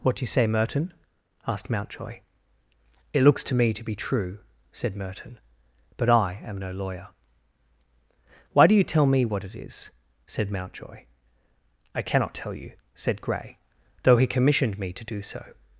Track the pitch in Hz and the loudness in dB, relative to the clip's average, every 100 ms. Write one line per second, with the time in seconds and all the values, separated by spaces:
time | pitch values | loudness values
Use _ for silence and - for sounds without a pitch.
0 | 131 - 120 - 113 110 113 139 175 _ | -2 -2 -2 0 2 0 0 -2 -4 _
1 | _ _ _ _ - 101 - 107 - - | _ _ _ _ -6 -6 -4 -6 -6 -12
2 | 101 - _ _ _ _ _ _ _ _ | -12 -14 _ _ _ _ _ _ _ _
3 | _ 139 131 135 - 123 117 107 110 107 | _ 6 6 6 -2 2 2 0 -6 -8
4 | - 123 90 101 _ _ _ - 113 98 | -2 -2 -2 -8 _ _ _ -6 -4 -4
5 | 95 95 - 120 _ _ _ _ _ - | -8 -10 -16 -20 _ _ _ _ _ -2
6 | 120 117 92 101 147 98 95 95 95 90 | 4 4 4 -4 -10 -8 -6 -6 -6 -8
7 | 87 _ _ _ _ _ _ _ _ _ | -12 _ _ _ _ _ _ _ _ _
8 | _ _ _ - _ 147 170 208 - 156 | _ _ _ -20 _ 6 8 6 4 2
9 | 139 135 117 101 95 117 - - - _ | 4 4 2 -2 -6 -12 -10 -12 -12 _
10 | _ _ - - 101 98 92 - - - | _ _ -8 -4 -2 -4 -6 -12 -16 -16
11 | _ _ _ _ _ _ _ _ _ 127 | _ _ _ _ _ _ _ _ _ -8
12 | 104 135 107 - 95 90 69 - _ - | 0 0 0 -4 -8 -8 -12 -16 _ -4
13 | - 104 - 101 - - _ _ _ _ | -2 -2 -4 -6 -6 -20 _ _ _ _
14 | - 120 127 127 131 143 123 101 92 - | 4 6 4 2 2 2 0 -4 -8 -10
15 | 110 104 - - - - _ | -10 -10 -8 -10 -14 -20 _